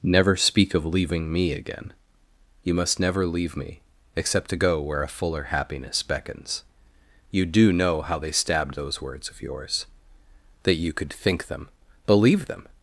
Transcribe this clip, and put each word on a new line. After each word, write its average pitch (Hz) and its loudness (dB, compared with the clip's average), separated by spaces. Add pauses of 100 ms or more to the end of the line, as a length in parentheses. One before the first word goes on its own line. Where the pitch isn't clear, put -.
Never 92 4
speak - 2
of 82 0
leaving 82 0
me 87 2
again. - -10 (680)
You 90 0
must 87 0
never 90 0
leave 85 -4
me - -8 (340)
except - -2
to 95 -2
go 85 0
where 73 -4
a 76 -6
fuller 80 -6
happiness 69 -4
beckons. - -8 (680)
You 95 2
do 98 6
know 87 2
how 80 -4
they 78 -6
stabbed 73 0
those 71 -6
words 67 -10
of - -16
yours. 65 -8 (760)
That 95 4
you 80 -2
could - -6
think - -2
them, - -10 (400)
believe 123 6
them! - -12 (140)